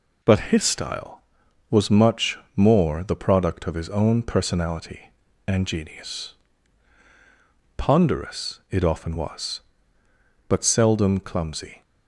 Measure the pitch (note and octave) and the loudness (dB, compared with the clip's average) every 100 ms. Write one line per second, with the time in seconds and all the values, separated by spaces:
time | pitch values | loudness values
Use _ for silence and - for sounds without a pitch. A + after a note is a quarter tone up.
0 | _ _ - G#2+ - A3+ - - B1+ - | _ _ 4 4 4 0 0 -4 -6 -8
1 | - - _ _ _ _ _ A2 G2 G#2 | -12 -20 _ _ _ _ _ 2 4 4
2 | A2+ - - - _ - G#2 A2 D#2+ D2+ | 4 2 -4 -6 _ 2 4 6 2 -2
3 | F#2+ E2+ - F#2+ E2+ - - D#2+ E2 G#2 | -6 -4 2 2 2 -4 -8 -8 -6 0
4 | A2 A#2 A#2 G2 - F2+ E2 E2 - - | 2 2 0 -2 -2 -4 -4 -6 -12 -18
5 | - _ _ _ - F#2+ F#2 E2 D#2 - | -20 _ _ _ -4 -2 -2 -6 -10 -16
6 | - - - _ _ _ _ _ _ _ | -14 -12 -14 _ _ _ _ _ _ _
7 | _ _ _ _ _ _ _ - - D3+ | _ _ _ _ _ _ _ -6 2 4
8 | E3 C#2+ - - - - _ F#2+ F2 D#2+ | 4 0 -6 -12 -12 -14 _ 0 0 0
9 | E2+ D#2+ D#2 - - - _ _ _ _ | -6 -8 -8 -8 -12 -12 _ _ _ _
10 | _ _ _ _ _ F#2+ - - A2+ A2 | _ _ _ _ _ -2 0 2 2 4
11 | G2 F#2+ - F#2 D#2+ D#2 - - _ _ | 2 0 -2 -6 -6 -10 -14 -20 _ _